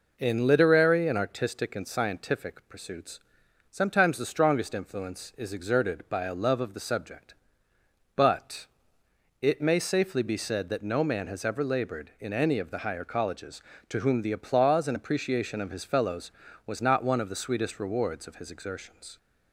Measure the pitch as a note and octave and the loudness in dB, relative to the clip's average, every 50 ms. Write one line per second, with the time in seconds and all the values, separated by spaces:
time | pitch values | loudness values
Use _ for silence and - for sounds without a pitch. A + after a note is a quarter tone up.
0 | _ _ _ _ C#3 A#2+ A2+ A2+ B2 B2+ C#3+ D3+ E3 D#3+ D#3+ D#3+ D#3+ D#3+ E3+ E3+ | _ _ _ _ 0 0 2 2 4 4 6 6 6 6 8 6 6 6 4 4
1 | E3+ D#3+ B2 G#2 G2+ - - - B2+ A#2 - - B2 - - G#2 F#2 - - B2+ | 2 0 0 0 -2 -2 -2 -4 -4 -4 -2 -4 -6 -6 -4 -8 -8 -4 -2 -2
2 | A#2 G#2 F#2 F2 - - C#3 - - F2 - - _ _ - - - - F#2 E2+ | -2 -2 -2 -6 -2 -4 -4 -2 -2 -12 -12 -12 _ _ -18 -16 -12 -10 -12 -12
3 | - - - - _ _ _ _ _ _ _ _ _ _ - - G3 G3 - G3+ | -12 -14 -18 -18 _ _ _ _ _ _ _ _ _ _ -2 -2 -2 2 4 6
4 | F#3 F3 C#3 - A#2+ - - - D#3+ D#3 D3 B2 G#2+ - - G#2 F#2 - - G2+ | 6 6 4 0 -6 -6 2 4 4 6 6 2 0 -2 -6 -8 -8 -6 -8 -8
5 | F#2+ F#2 F#2+ - - - _ - A#2 F#2+ G2+ F#2+ F2 G2+ A#2+ B2+ A#2 G2 E2 D#2+ | -6 -6 -8 -10 -14 -16 _ -10 -8 -8 -8 -8 -2 2 2 4 4 2 -2 -4
6 | - _ G#2+ F#2+ F2+ F#2 F2+ F2+ G#2 B2+ C3 A#2+ B2+ G#2 G2+ - - - A#2+ G#2 | -6 _ -4 -4 -2 -4 -4 0 0 0 2 0 -2 -6 -8 -12 -4 -4 -4 -4
7 | - - D#2+ - _ - - _ _ _ _ _ _ _ _ _ _ _ _ _ | -4 -8 -20 -20 _ -20 -20 _ _ _ _ _ _ _ _ _ _ _ _ _
8 | _ _ _ - C#3 C3 F#2 - - - - - - _ _ _ _ _ _ _ | _ _ _ 4 4 4 4 2 -4 -14 -16 -16 -16 _ _ _ _ _ _ _
9 | _ _ _ _ _ _ _ _ - C#3 D3+ - D3+ D#3 E3+ F3 - - - F#3+ | _ _ _ _ _ _ _ _ 2 2 2 2 2 2 2 2 2 2 2 2
10 | F#3+ F#3+ - C3 A#2 G#2+ A2 G2 - - A2+ G2+ F#2+ F2 G#2+ - G#2 G#2 A2 C#3 | 2 2 0 -2 0 0 -2 -2 -2 -2 -2 -2 -2 -4 -6 -4 -2 -2 0 2
11 | D#3+ D#3 B2 G2+ F#2+ F2 G2 F2+ - A2+ - C3+ D3 C3 C3 B2+ A2+ - F2 D#2 | 2 2 0 -2 -2 -6 -8 -4 -4 -2 -2 -2 -2 0 0 -2 -2 -4 -6 -10
12 | D2 - _ _ - G#2 G2+ A2+ D3+ D#3+ C#3+ G#2+ F2+ D#2+ - F2+ - A2 F#2 F2 | -10 -14 _ _ -6 -4 0 2 2 2 2 0 -2 -4 -8 -6 -4 -4 -4 -4
13 | F2 - - A#2 A2+ G2 F2 - D#2+ D2+ - - _ - - - _ _ - A2+ | -8 -4 -2 -2 -2 -2 -4 -6 -10 -16 -16 -18 _ -20 -20 -20 _ _ -4 0
14 | G2 C3+ C3 A#2+ G#2 G#2+ G#2 G2+ - - - B2 B2+ C#3 D3+ E3 D3+ C#3+ B2 A2 | 2 2 2 2 0 -2 -4 -4 -4 2 4 6 6 6 4 2 2 -2 -4 -4
15 | - - D3+ C#3+ - - B2+ B2 G#2+ - - G#2+ G2+ F#2 F#2+ F2+ - - - C3+ | -2 -2 -2 -2 0 -2 -2 -2 -2 -2 -4 -6 -6 -6 -6 -10 -4 0 0 2
16 | A#2 F#2+ F2 F2 - - _ - - - - - _ - G#2+ - A#2 B2+ C3 C3 | 2 0 -2 -6 -10 -14 _ -20 -20 -20 -20 -16 _ -10 -6 0 2 2 2 4
17 | A#2+ B2+ C3 A#2+ A2 F#2+ F#2+ - - - B2 A2 A2+ G2+ - - G#2+ F#2+ G#2+ B2 | 4 2 0 0 0 -4 -6 -8 -2 -2 0 0 0 -4 -4 -6 -6 -4 -2 0
18 | A#2 F2+ D#2+ D#2 - - - - F2 - F2 - - G2 F#2 F2 - - - _ | -2 -2 -4 -6 -12 -16 -14 -14 -14 -14 -14 -10 -8 -8 -8 -8 -12 -16 -20 _
19 | - - - _ _ _ _ _ _ _ | -20 -20 -20 _ _ _ _ _ _ _